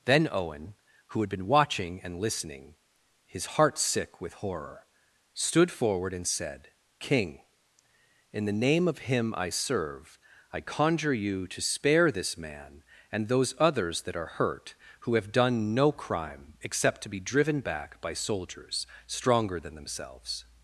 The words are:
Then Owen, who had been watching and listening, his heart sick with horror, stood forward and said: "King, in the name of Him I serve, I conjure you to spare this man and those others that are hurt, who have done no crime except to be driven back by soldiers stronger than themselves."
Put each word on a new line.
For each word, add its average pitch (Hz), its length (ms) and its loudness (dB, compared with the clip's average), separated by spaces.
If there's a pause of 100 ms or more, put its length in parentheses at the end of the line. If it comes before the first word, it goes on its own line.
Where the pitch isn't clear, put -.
Then 151 260 6
Owen, 85 420 -4 (340)
who 110 140 -2
had 101 80 0
been 95 180 -4
watching 101 560 2
and 87 160 -8
listening, 76 580 -6 (500)
his - 340 -4
heart 151 180 6
sick - 420 -2
with 87 140 -8
horror, 76 520 -8 (480)
stood 170 360 4
forward 95 440 0
and 87 120 -6
said: 71 440 -6 (300)
"King, 92 440 0 (880)
in 107 140 -2
the 104 160 0
name 165 260 4
of 147 220 -4
Him 117 240 0
I 90 160 -2
serve, 73 680 -4 (360)
I 80 80 -6
conjure 156 500 0
you 101 360 -2
to - 120 -12
spare 156 500 4
this 92 280 -4
man 73 440 -12 (300)
and 107 160 -2
those 127 300 2
others 123 440 2
that - 140 -6
are 85 220 -8
hurt, 90 360 -2 (260)
who 117 160 0
have 104 160 0
done 120 420 4
no 139 180 6
crime 73 680 -6
except - 400 0
to 110 80 -10
be 98 100 -6
driven 143 400 2
back 76 400 -6
by 82 140 -6
soldiers - 720 -6 (200)
stronger 110 540 2
than 76 140 -10
themselves." 67 720 -12 (180)